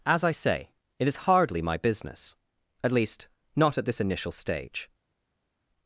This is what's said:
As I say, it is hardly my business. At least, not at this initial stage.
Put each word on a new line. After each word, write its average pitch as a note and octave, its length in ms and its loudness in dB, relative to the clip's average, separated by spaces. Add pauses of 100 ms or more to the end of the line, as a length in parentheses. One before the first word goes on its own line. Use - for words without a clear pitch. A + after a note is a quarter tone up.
As D#3+ 180 2
I E3+ 80 2
say, F2 400 -2 (280)
it C3 120 0
is - 180 -2
hardly F3 340 4
my E2 140 0
business. - 600 -4 (480)
At B2 100 2
least, - 340 0 (280)
not D3 220 4
at C3 80 -2
this A#2+ 140 -2
initial F#2+ 320 -2
stage. - 580 -6 (960)